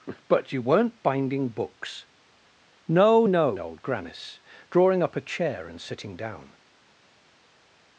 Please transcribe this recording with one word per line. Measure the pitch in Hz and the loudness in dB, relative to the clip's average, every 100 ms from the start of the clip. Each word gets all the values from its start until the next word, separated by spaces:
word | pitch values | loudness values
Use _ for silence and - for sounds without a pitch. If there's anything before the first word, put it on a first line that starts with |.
| - - _ | -14 -16 _
But | 170 - | 0 0
you | 135 | -4
weren't | 117 175 233 - | 2 2 2 0
binding | 151 135 135 135 131 | -2 0 -2 -2 -4
books." | 107 98 _ - - - _ _ _ _ _ _ _ - | -4 -8 _ -16 -16 -20 _ _ _ _ _ _ _ 0
"No, | 165 214 226 | 4 6 6
no," | 226 180 147 95 | 4 4 2 -2
Old | 82 80 | -8 -10
Grannis, | - 117 82 - - - _ - _ | -6 -6 -6 -16 -20 -20 _ -20 _
drawing | 180 185 185 | 2 4 2
up | 156 143 | 0 -4
a | |
chair | - - 165 107 85 | -8 -4 -4 -4 -12
and | 85 | -14
sitting | - 95 104 90 | -12 -12 -12 -10
down. | 110 92 69 _ _ _ _ _ _ _ _ _ _ _ _ _ _ | -12 -12 -18 _ _ _ _ _ _ _ _ _ _ _ _ _ _